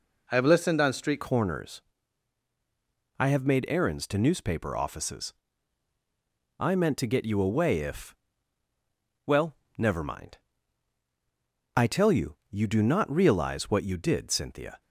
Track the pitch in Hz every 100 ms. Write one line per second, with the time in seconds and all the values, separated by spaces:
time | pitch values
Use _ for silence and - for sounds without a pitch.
0 | _ _ _ 123 135 165 180 156 143 120
1 | - 143 - 123 101 67 50 - _ _
2 | _ _ _ _ _ _ _ _ _ _
3 | _ - 135 143 135 135 123 170 139 73
4 | - 98 123 180 - 78 73 58 71 80
5 | - - - _ _ _ _ _ _ _
6 | _ _ _ _ _ - 147 185 165 127
7 | 117 123 110 101 95 123 170 87 73 -
8 | - _ _ _ _ _ _ _ _ _
9 | _ _ - 143 160 _ _ - 110 82
10 | 71 50 - - _ _ _ _ _ _
11 | _ _ _ _ _ _ _ - 117 -
12 | 214 143 73 - _ 101 107 107 107 180
13 | - 151 180 95 67 69 - 101 98 90
14 | 165 113 53 - 67 - 55 - _